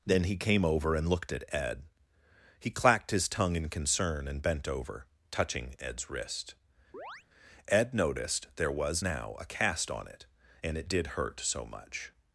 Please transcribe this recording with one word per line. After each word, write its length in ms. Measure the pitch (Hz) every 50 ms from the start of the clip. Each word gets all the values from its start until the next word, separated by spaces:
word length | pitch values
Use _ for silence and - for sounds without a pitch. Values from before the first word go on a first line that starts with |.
| _
Then 180 | - 92 92 90
he 120 | 90 101
came 280 | 90 - 104 104 101 90
over 300 | 80 80 78 76 80 80
and 120 | 78 80
looked 240 | 85 90 87 - -
at 220 | - 67 - - -
Ed. 300 | 73 69 58 57 62 - - _ _ _ _ _ _ _ _ - - - - - _
He 100 | - 120
clacked 420 | - - - 127 117 104 - -
his 160 | 110 95 87
tongue 280 | - - - 98 87 87
in 140 | 85 80 76
concern 580 | - 85 76 - - - 98 85 78 71 69
and 140 | 69 69 73
bent 260 | 71 85 82 73 71
over, 400 | 78 67 67 64 - 50 - - _ _ _ _ _
touching 440 | - - 87 - - 65 62 64 64 -
Ed's 300 | 65 65 62 60 - -
wrist. 460 | 67 64 - - - - - - - _ _ _ _ _ _ _ - 427 640 960 988 1017 _ _ _ - - - - - - -
Ed 260 | 101 107 120 123 127
noticed 540 | 110 85 73 67 64 60 - - - - - -
there 160 | - 82 71
was 320 | 71 73 73 76 80 85
now 340 | 95 90 78 64 55 53 52 -
a 60 | -
cast 460 | - - - 113 104 90 - - -
on 160 | 65 55 50
it, 180 | 50 50 - - _ _ _ _ - - - -
and 140 | 80 78
it 120 | 80 82
did 200 | 90 95 87 85
hurt 320 | - - 82 67 57 - -
so 260 | - - - 65 58
much. 460 | 55 52 50 - - - - - - _ _ _ _